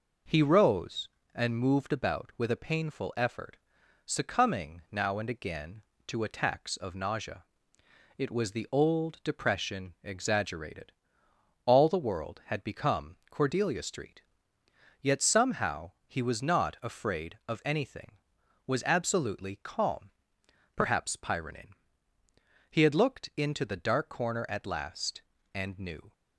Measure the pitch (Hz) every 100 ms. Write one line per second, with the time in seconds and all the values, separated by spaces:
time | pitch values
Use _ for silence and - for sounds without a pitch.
0 | _ _ - 160 143 180 180 92 87 -
1 | - _ _ - 120 117 127 139 - 143
2 | 95 80 - - 117 117 - 160 160 -
3 | 98 - 120 - - - _ _ _ _
4 | - - - - 247 120 76 82 _ 101
5 | 101 101 113 120 98 78 76 110 _ _
6 | - 117 107 - 143 - - - 92 92
7 | 95 110 - 87 _ _ _ _ _ -
8 | _ - 135 117 110 113 - 135 156 160
9 | 160 - - - 120 98 - 98 92 -
10 | 101 95 - 104 98 82 76 - - _
11 | _ _ _ _ _ _ - 127 156 190
12 | 123 87 73 - - 107 - - 147 92
13 | 73 - _ - 143 170 202 120 - -
14 | - - _ _ _ _ _ _ - _
15 | 135 139 - 214 262 147 95 73 87 _
16 | _ 135 120 110 135 175 80 - 117 -
17 | 110 82 82 - - 113 143 151 139 -
18 | - _ _ _ _ _ - 127 135 175
19 | - 190 120 - 95 98 - - 202 80
20 | - _ _ _ _ _ _ - 117 104
21 | - - - 90 78 55 - - _ _
22 | _ _ _ _ _ _ _ - 156 151
23 | 254 - - - 147 147 139 98 - 123
24 | - - 117 117 - 104 101 82 71 -
25 | - - _ _ _ 98 95 92 92 76
26 | 101 _ _